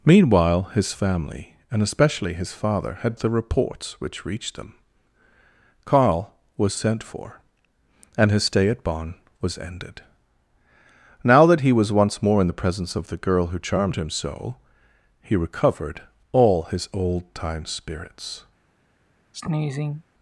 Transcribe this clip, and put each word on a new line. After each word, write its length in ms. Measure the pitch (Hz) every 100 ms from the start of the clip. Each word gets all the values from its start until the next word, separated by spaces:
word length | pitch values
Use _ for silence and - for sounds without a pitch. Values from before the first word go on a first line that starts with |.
Meanwhile 600 | - 196 160 95 85 87 92
his 200 | 107 -
family, 600 | - 98 90 67 - - _ _
and 140 | 110
especially 500 | 104 - 147 - 90
his 200 | 85 90
father, 420 | - 107 101 57 -
had 140 | 120 113
the 100 | 113
reports 720 | 113 - - - - - -
which 240 | - -
reached 320 | - 104 - -
them. 200 | 107 _ _ _ _ _ _ _ _ _ _ _
Karl 500 | - 139 123 82 107 _ _ -
was 180 | 101
sent 300 | - 113 113
for, 380 | - - - - _ _ _ _ _ _ _ -
and 140 | 107
his 140 | 104
stay 260 | - 101 98
at 120 | 123
Bonn 340 | 90 80 80 92 _ _
was 160 | 90 -
ended. 440 | - 90 87 - _ _ _ _ _ _ _ _ _ _ _ _
Now 220 | 120 131 165
that 140 | 170
he 120 | 131
was 200 | 117 104
once 300 | 104 101 -
more 180 | 104 104
in 80 | 90
the 160 | -
presence 340 | 92 95 85 -
of 120 | 82
the 100 | 85
girl 300 | - 90 85
who 120 | 87
charmed 360 | - 95 131 -
him 140 | 78
so, 480 | - 73 - - - _ _ _ _ _ _
he 160 | - 101
recovered 680 | 82 - 143 - 76 - - _ _
all 320 | 127 117 90
his 240 | 78 90 -
old 400 | 101 90 90 -
time 320 | - 82 80 80
spirits. 800 | - - 76 - - - - _ _ _ _ _ _ _ _ _ - - 151 147 135 147 151 _ _